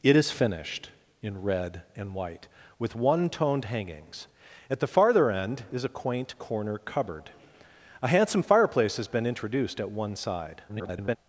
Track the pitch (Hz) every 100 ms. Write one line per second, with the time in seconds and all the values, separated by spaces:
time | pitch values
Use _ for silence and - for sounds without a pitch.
0 | 127 147 147 - 117 85 76 - - _
1 | _ _ 107 98 101 92 90 87 - -
2 | 101 95 90 82 - - - _ 113 113
3 | 127 165 175 - 151 139 104 113 92 76
4 | - - - _ - - - 131 139 -
5 | 220 220 131 95 95 131 - 123 127 -
6 | 131 123 127 - - 110 107 107 - -
7 | 107 80 - - - _ - - - -
8 | 123 175 220 208 - 214 208 131 107 -
9 | 104 117 120 120 107 131 117 - 101 104
10 | 107 98 - 90 78 82 - 104 92 92
11 | 101 117